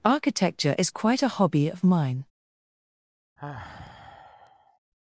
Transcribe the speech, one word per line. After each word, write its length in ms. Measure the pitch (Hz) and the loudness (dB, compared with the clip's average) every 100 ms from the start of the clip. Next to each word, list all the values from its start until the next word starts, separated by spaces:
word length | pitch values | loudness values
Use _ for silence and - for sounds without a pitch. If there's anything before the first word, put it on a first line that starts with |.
Architecture 720 | 214 294 285 - 180 - 147 - | 2 2 0 0 -2 0 -2 0
is 140 | 180 | -2
quite 320 | - 220 262 | 0 0 0
a 60 | 262 | -2
hobby 380 | - 185 147 151 | 2 2 2 0
of 160 | 180 | 2
mine." 400 | 180 180 135 127 139 _ _ _ _ _ _ _ _ _ _ _ 147 135 - - - - - - - - - _ _ _ _ _ | 2 2 0 -4 -8 _ _ _ _ _ _ _ _ _ _ _ -14 -14 -16 -18 -20 -20 -20 -20 -20 -20 -20 _ _ _ _ _